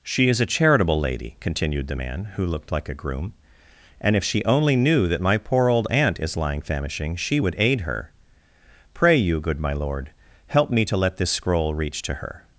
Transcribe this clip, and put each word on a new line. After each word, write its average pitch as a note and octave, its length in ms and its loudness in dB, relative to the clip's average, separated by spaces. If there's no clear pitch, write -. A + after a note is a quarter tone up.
"She B2+ 260 2
is A#2+ 120 2
a A#2 40 4
charitable G#2+ 540 2
lady," B1 400 -4
continued D2+ 480 -2
the C#2+ 80 -4
man, B1+ 320 -6
who F#2+ 100 -2
looked E2 240 -6
like D#2 180 -4
a D2 60 -8
groom, C#2+ 400 -6
"and G#2+ 140 2
if G2 80 2
she - 220 -2
only C#3 320 2
knew B2+ 320 4
that E2 120 0
my G2 160 2
poor B2+ 320 0
old A#2 220 2
aunt C3 280 2
is D#2+ 180 -4
lying D2 240 -2
famishing, D2+ 560 -4
she D3 240 -2
would F#2 180 0
aid A#2 240 2
her. B1 300 -6
Pray E3+ 240 4
you, E2 240 2
good D#2 180 -2
my C#2+ 140 -2
lord, C#2+ 380 -4
help D3 240 2
me A2+ 140 2
to G2+ 140 0
let F#2 200 0
this F2+ 140 -2
scroll D#2+ 440 0
reach D2+ 280 -4
to - 120 -6
her." - 300 -12